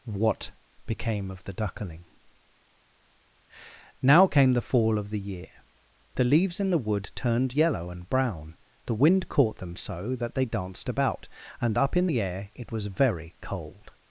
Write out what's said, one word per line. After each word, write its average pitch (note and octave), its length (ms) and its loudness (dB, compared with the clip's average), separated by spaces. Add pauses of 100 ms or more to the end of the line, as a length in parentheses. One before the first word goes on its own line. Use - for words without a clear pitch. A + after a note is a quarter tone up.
WHAT G#2 480 -2 (340)
BECAME G#2+ 420 -2
OF F#2+ 140 -10
THE G2 100 -8
DUCKLING F2+ 520 -6 (2000)
Now D3+ 240 8
came C3+ 280 4
the B2 80 2
fall A2+ 360 2
of G#2 140 -4
the G#2+ 80 -2
year. F#2+ 440 -10 (520)
The B2+ 80 2
leaves E3 360 2
in G3 120 0
the E3+ 80 2
wood G#2 340 -2
turned B2 400 0
yellow B2 380 0
and F2 180 -10
brown; F#2 480 -2 (300)
the A#2 80 0
wind E3+ 340 4
caught A2+ 300 2
them F2 160 -6
so G2 400 0
that A#2+ 180 -6
they C3 120 0
danced F#2+ 440 -2
about, B2 380 -2 (340)
and A2+ 160 0
up C3 180 2
in F3+ 120 2
the C#3+ 160 0
air F#2+ 340 -4
it A#2+ 180 -10
was A2 160 -2
very F#2 540 0
cold. F#2 500 -8 (200)